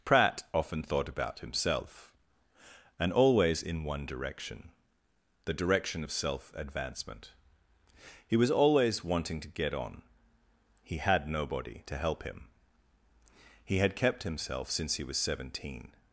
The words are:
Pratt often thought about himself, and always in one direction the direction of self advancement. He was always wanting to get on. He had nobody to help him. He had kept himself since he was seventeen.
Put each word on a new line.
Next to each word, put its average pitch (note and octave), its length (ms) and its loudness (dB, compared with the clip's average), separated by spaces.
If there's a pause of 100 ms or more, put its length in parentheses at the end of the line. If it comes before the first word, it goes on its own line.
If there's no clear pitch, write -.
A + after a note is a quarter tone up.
Pratt - 380 6 (100)
often D#2 300 0
thought C#2+ 240 0
about C2 320 -6
himself, - 720 -4 (880)
and F2 140 0
always A2 500 6
in E2 200 -6
one C#2+ 220 -4
direction C2 640 -10 (760)
the E2+ 80 -2
direction F2 500 0
of D2 100 -8
self - 440 -6
advancement. C2 760 -8 (960)
He A2+ 100 2
was B2 140 6
always C#3 540 4
wanting E2 360 -2
to D#2 60 -12
get D#2 260 -2
on. A#1+ 300 -6 (800)
He F2 140 -8
had D#2+ 300 2
nobody C#2+ 580 -4
to C#2+ 120 -8
help D#2 260 -2
him. G#1+ 260 -10 (1160)
He G2 120 0
had F#2+ 180 4
kept - 280 0
himself D2 480 -6
since D#2 240 -2
he - 80 -6
was C2+ 140 -6
seventeen. C2+ 720 -6 (240)